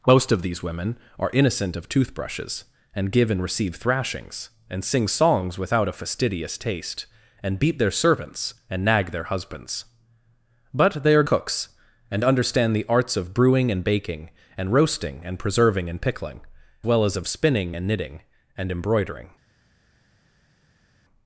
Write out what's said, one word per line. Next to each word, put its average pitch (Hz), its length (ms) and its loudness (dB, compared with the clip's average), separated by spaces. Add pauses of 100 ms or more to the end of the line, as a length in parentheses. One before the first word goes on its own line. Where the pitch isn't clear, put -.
Most 127 240 6
of 98 100 2
these 87 220 -4
women 85 340 -4 (220)
are 92 120 -2
innocent 110 440 2
of 87 120 -8
toothbrushes, - 760 -4 (300)
and 98 160 -2
give 120 180 4
and 95 120 0
receive 92 340 -2
thrashings, - 760 -4 (200)
and 95 140 -6
sing 120 240 0
songs 101 520 0
without 101 280 0
a 87 60 -4
fastidious 90 640 -4
taste, - 480 -8 (380)
and 98 160 -2
beat 151 180 2
their 104 140 2
servants - 600 -2 (160)
and 92 140 -4
nag 104 280 2
their 85 140 -6
husbands. - 600 -8 (880)
But 151 300 2
they 151 120 6
are 151 100 8
cooks, - 440 -2 (400)
and 104 140 0
understand 123 520 2
the 107 100 0
arts 123 300 2
of 90 180 -4
brewing 127 360 4
and 92 140 0
baking 82 480 -2 (240)
and 95 180 -2
roasting 82 500 2
and 90 140 -8
preserving 98 520 2
and 85 120 -6
pickling, - 400 -6 (420)
well 113 200 4
as 101 120 0
of 90 120 -6
spinning 98 480 0
and 87 120 -4
knitting 85 360 -4 (360)
and 92 140 -4
embroidering. 87 580 -2 (2000)